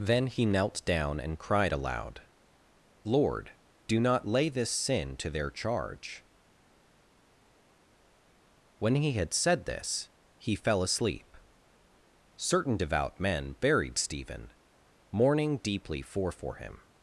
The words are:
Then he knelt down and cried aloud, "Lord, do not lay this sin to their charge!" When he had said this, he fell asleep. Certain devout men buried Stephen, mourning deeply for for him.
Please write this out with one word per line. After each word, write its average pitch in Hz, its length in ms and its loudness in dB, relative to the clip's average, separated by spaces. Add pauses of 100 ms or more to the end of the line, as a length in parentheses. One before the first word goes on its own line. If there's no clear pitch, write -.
Then 117 240 4
he 123 220 2
knelt 98 360 2
down 76 360 0
and 78 180 -4
cried 101 340 2
aloud, 67 500 -4 (800)
"Lord, 104 540 0 (320)
do 110 100 4
not 123 260 2
lay 123 220 2
this 131 240 -2
sin 71 460 -2
to - 120 -6
their 73 220 -2
charge!" - 720 -6 (2500)
When 117 200 2
he 147 160 2
had 90 200 0
said 165 320 2
this, - 460 -6 (260)
he 107 180 -2
fell 98 280 2
asleep. - 520 -2 (1000)
Certain 143 400 0
devout 76 460 -2
men 73 400 0
buried 107 360 0
Stephen, - 560 -6 (600)
mourning 143 460 2
deeply 85 440 -4
for 92 300 -2
for - 240 -8
him. 50 240 -14 (220)